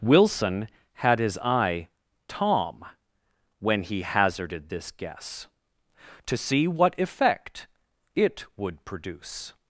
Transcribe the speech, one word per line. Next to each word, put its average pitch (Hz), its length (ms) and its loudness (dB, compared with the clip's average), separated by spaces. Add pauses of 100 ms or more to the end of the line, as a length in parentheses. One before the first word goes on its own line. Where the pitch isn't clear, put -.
Wilson 110 640 4 (260)
had 120 260 2
his 107 200 -2
eye 101 480 0 (400)
Tom 95 560 -2 (760)
when 101 240 2
he 98 180 -4
hazarded 87 720 0
this 87 220 -8
guess, - 560 -14 (800)
to 123 120 -2
see 143 300 0
what 175 320 2
effect - 680 -2 (460)
it - 320 -2 (100)
would 92 280 -6
produce. - 680 -12 (160)